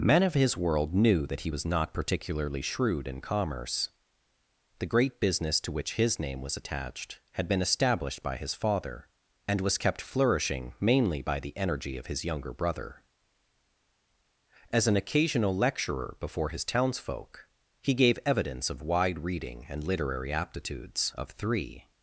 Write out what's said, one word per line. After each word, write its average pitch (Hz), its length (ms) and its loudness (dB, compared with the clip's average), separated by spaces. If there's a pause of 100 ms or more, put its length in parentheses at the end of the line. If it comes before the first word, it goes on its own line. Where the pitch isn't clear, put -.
Men 160 200 6
of 180 100 0
his 135 240 2
world 78 380 2
knew 95 320 6
that 69 140 -4
he 82 100 -2
was 76 160 -4
not 85 280 0
particularly 76 680 -2
shrewd 82 480 -2
in 65 120 -6
commerce; 76 680 -4 (880)
the 92 80 -2
great 123 320 2
business 87 400 0
to - 140 -4
which 76 220 -4
his 113 260 0
name 67 200 -4
was 64 140 -6
attached - 640 -8 (140)
had 87 160 -4
been 95 120 2
established 90 640 0
by 65 140 -4
his 71 180 -6
father, 90 540 -2 (400)
and 101 120 0
was 95 160 2
kept - 240 0
flourishing 76 800 0
mainly 104 420 4
by 71 200 -2
the 69 160 -8
energy 73 400 -2
of 60 100 -10
his 73 160 -4
younger 71 300 -4
brother. 80 500 -4 (1700)
As 117 160 4
an 107 80 6
occasional 110 600 2
lecturer 92 640 -2
before 78 300 -2
his 82 120 -6
townsfolk, - 880 -4 (320)
he 139 120 2
gave 123 320 6
evidence 73 460 0
of 69 100 -6
wide 85 440 2
reading 69 440 -6
and 76 140 -6
literary 71 500 -2
aptitudes. 69 840 -6
Of 65 140 -6
three 101 580 -4 (140)